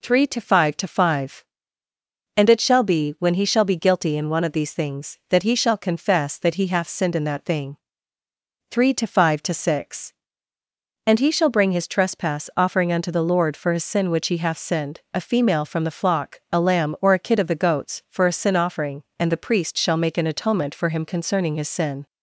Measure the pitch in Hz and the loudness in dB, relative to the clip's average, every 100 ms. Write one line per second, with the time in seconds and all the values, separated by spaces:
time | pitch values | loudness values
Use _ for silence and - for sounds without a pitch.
0 | - 247 285 233 - 190 156 - 180 - | 2 2 2 -2 2 4 4 -2 -6 0
1 | 175 147 135 - _ _ _ _ _ _ | 2 0 -4 -12 _ _ _ _ _ _
2 | _ _ _ - 208 233 - 254 196 165 | _ _ _ 2 4 4 4 2 4 0
3 | 147 147 175 175 202 226 196 170 185 185 | 0 -2 0 0 0 2 2 2 2 2
4 | 165 151 151 160 165 156 151 - 147 139 | -2 -2 -2 -2 -2 -2 -4 -4 -6 -6
5 | - - _ 180 196 240 240 214 190 170 | -12 -18 _ 0 2 0 0 0 -2 -2
6 | - 180 143 - - 180 185 175 165 - | 0 0 0 -2 -2 0 -2 -2 -4 -4
7 | 180 165 151 143 - 156 139 143 _ _ | -2 0 -4 -4 -4 -4 -6 -12 _ _
8 | _ _ _ _ _ _ _ 233 254 254 | _ _ _ _ _ _ _ 0 2 2
9 | 220 - 165 156 - 165 - 147 - - | 0 2 2 2 -4 -4 -2 -2 -4 -16
10 | - _ _ _ _ _ _ _ _ _ | -18 _ _ _ _ _ _ _ _ _
11 | - 220 277 - 311 220 196 175 - - | 0 2 2 2 2 4 2 0 -2 -2
12 | 185 - 165 147 - - 180 190 175 170 | -2 -2 -4 -4 -4 -2 0 0 0 -2
13 | 175 165 165 180 160 151 175 170 - 202 | -2 -2 0 2 0 -2 -2 -2 -2 -2
14 | 185 165 - 175 170 160 - 165 147 165 | 0 -2 -2 -2 -2 -4 -4 -4 -4 -10
15 | _ 180 - 240 233 160 151 170 160 - | _ -8 -2 2 2 0 -2 -2 -4 -2
16 | 185 160 - - _ 175 175 180 151 156 | 0 0 -4 -14 _ 0 2 2 0 0
17 | 196 185 - 220 170 160 180 147 - - | 2 2 2 0 0 0 0 0 -4 -14
18 | _ - 180 170 208 185 175 - 147 139 | _ 0 0 2 0 0 -2 -4 -6 -6
19 | _ _ 170 160 - 226 160 - - 160 | _ _ -2 -2 0 0 0 -4 0 0
20 | 165 165 160 151 220 208 147 - 165 160 | 0 0 -2 -2 -2 0 -2 -4 -4 -2
21 | 160 175 - 196 170 151 151 - 151 139 | -4 -4 -2 -2 -2 -4 -6 -4 -4 -6
22 | 147 _ | -12 _